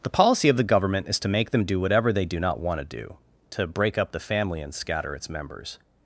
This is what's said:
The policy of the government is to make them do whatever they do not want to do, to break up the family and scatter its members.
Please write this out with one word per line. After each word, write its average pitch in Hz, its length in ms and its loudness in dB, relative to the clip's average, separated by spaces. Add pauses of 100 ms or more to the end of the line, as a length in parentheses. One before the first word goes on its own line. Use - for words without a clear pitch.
The - 60 -4
policy 214 400 6
of 127 80 4
the 127 60 2
government 98 440 2
is 101 120 -4
to - 80 -2
make 107 240 0
them 117 120 2
do 95 160 0
whatever 104 320 4
they 98 140 0
do 85 140 -4
not 87 200 0
want 85 200 -2
to 69 60 -8
do, - 320 -12 (340)
to 95 160 -2
break 101 300 0
up 101 140 0
the 82 80 -6
family 98 400 -2
and 73 140 -10
scatter 78 400 -6
its 71 160 -12
members. 76 480 -12 (280)